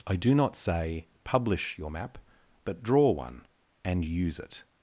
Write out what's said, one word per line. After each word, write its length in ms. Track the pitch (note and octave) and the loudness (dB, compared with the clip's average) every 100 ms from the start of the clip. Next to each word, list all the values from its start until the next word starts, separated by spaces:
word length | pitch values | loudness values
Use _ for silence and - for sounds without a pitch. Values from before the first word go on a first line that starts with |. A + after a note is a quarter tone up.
| - | -2
I 80 | |
do 180 | F#2+ A#2 | 2 4
not 220 | C#3+ C#3 | 4 4
say 520 | - - E2+ D#2+ E2 - _ | 0 0 0 -2 -6 -10 _
publish 540 | - C3 A#2 F#2 - - | -2 0 2 0 -2 -8
your 140 | D#2 | -8
map, 300 | D#2 A#2+ - _ _ _ _ | -8 -10 -14 _ _ _ _
but 180 | - F2 | -10 -8
draw 280 | A#2 C3+ C#3+ | 2 4 4
one 360 | D#2 B1 B1+ - _ _ _ | 2 -4 -14 -20 _ _ _
and 220 | F#2 F2+ | -2 -2
use 340 | D#2+ E2+ F2 D2+ | 0 0 -2 -2
it. 260 | - - - _ | -12 -16 -18 _